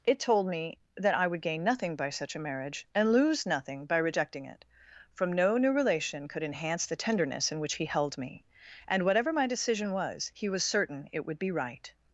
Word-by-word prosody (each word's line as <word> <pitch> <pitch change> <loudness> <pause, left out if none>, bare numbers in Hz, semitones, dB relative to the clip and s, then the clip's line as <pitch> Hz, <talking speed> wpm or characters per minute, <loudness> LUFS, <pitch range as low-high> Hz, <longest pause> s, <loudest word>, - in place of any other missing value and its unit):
It 265 - +4
told 210 -7 +3
me 165 -2 -5 0.2
that 200 0 +3
I 180 0 +4
would 175 -1 -4
gain 160 -1 -2
nothing 220 -8 +1
by 140 -2 -2
such 145 +2 -6
a - - -6
marriage 140 -1 -6
and 215 +2 +5
lose 285 +3 +5
nothing 140 -4 -3
by 165 +3 +2
rejecting 155 -3 0
it, - - -18 0.5
from 185 -1 -1
no 185 +5 +4
new 265 +2 +4
relation 155 - +1
could 155 - -7
enhance 160 +3 -2
the 165 - -3
tenderness 165 - +1
in 155 - -5
which 150 -1 -1
he 165 - -3
held 150 -3 -1
me, 130 -1 -10 0.4
and 190 -1 +2
whatever 225 - +3
my 280 -3 +3
decision 230 -5 0
was, 190 -3 -3
he 210 - -4
was 190 -3 0
certain 155 -10 0
it 155 -2 -5
would 160 -1 -6
be 190 +2 -2
right. 130 -8 -5
170 Hz, 215 wpm, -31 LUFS, 150-210 Hz, 0.5 s, and